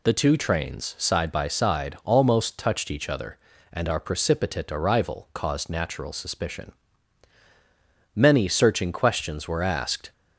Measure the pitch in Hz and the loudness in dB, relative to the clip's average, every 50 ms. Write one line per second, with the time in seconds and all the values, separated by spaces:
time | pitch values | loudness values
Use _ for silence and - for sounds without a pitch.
0 | _ 113 110 - - 139 151 - - - 98 78 71 69 65 55 - - - - | _ 2 2 4 4 4 4 4 2 0 0 0 0 -6 -8 -10 -10 -12 -8 -6
1 | - - 95 85 82 80 - 76 73 73 - - 120 104 82 73 69 71 69 - | -2 0 2 0 0 0 -2 -2 -4 -2 -2 0 0 0 0 0 -4 -8 -10 -10
2 | _ - 117 131 135 127 117 113 - - - - - 117 107 - - - 76 71 | _ 2 4 4 6 6 4 2 2 -2 -10 -2 -2 -2 -2 -2 -4 -6 -6 -8
3 | - - - - - 55 - _ _ _ _ _ _ _ - 85 87 87 80 78 | -6 -6 -6 -6 -8 -10 -12 _ _ _ _ _ _ _ -8 -6 -2 -2 -2 -4
4 | - - 92 - - - 151 - - 98 - 90 85 - 78 76 80 95 113 120 | -2 -4 -4 -2 2 2 2 2 0 -4 -4 -8 -6 -6 -4 -2 0 2 2 2
5 | 90 76 - - - _ _ - - 78 73 71 - - 82 82 85 - - - | 0 -2 -6 -10 -12 _ _ -6 -4 -4 -4 -4 -6 -6 -4 -4 -4 -6 -6 -10
6 | 71 76 73 - - 80 - _ 90 85 - - - - _ _ _ _ _ _ | -10 -10 -10 -10 -10 -10 -8 _ -8 -8 -8 -12 -14 -16 _ _ _ _ _ _
7 | _ _ _ _ _ _ _ _ _ _ _ _ _ _ _ _ _ _ _ _ | _ _ _ _ _ _ _ _ _ _ _ _ _ _ _ _ _ _ _ _
8 | _ _ _ 104 120 147 147 131 101 90 - - 123 113 101 - 98 87 87 - | _ _ _ 6 6 8 8 6 4 2 2 4 4 4 4 2 -4 -4 -2 2
9 | - 120 107 - - - 78 76 - - 82 82 90 95 85 69 58 - - - | 2 2 2 0 -6 -6 -8 -8 -6 -4 -4 -2 0 -2 -2 -2 -4 -4 -6 -8
10 | - - _ _ _ _ _ | -8 -20 _ _ _ _ _